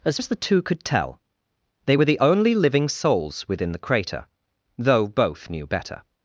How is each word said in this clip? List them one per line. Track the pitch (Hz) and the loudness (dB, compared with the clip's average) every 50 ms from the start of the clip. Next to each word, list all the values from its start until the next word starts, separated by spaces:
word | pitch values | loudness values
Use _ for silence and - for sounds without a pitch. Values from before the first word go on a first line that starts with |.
| _ | _
As | 165 156 | -2 -4
as | - 247 | -4 -4
the | - 233 | -6 -6
two | - - - 202 180 | -6 0 0 0 0
could | 175 - 175 - _ | 2 0 -6 -6 _
tell | - 147 101 71 65 65 _ _ _ _ _ _ _ _ _ _ _ _ _ _ | -2 0 0 0 -2 -10 _ _ _ _ _ _ _ _ _ _ _ _ _ _
they | - 135 | 2 4
were | 143 151 | 4 4
the | 147 151 - | 2 4 4
only | 131 147 180 202 214 233 233 | 4 4 4 4 2 2 2
living | 214 170 139 127 143 147 143 | 2 2 2 2 2 0 0
souls | - - - 160 123 90 76 76 - - - - | -4 -2 0 0 0 0 -2 -6 -10 -12 -6 -6
within | 98 - 95 85 | -4 -4 -2 -4
the | 85 85 | -4 -6
crater, | - - 131 113 92 - - 64 - _ _ _ _ _ _ _ _ _ _ - | -4 -2 -2 -2 -2 -4 -10 -10 -12 _ _ _ _ _ _ _ _ _ _ -2
though | 120 135 131 113 107 | 2 2 4 4 2
both | 101 104 - 117 87 76 - - - | 0 0 0 0 0 -2 -8 -12 -10
knew | 85 80 73 | -8 -8 -6
better. | 73 92 87 - - - - _ _ _ _ | -6 -6 -6 -6 -10 -16 -16 _ _ _ _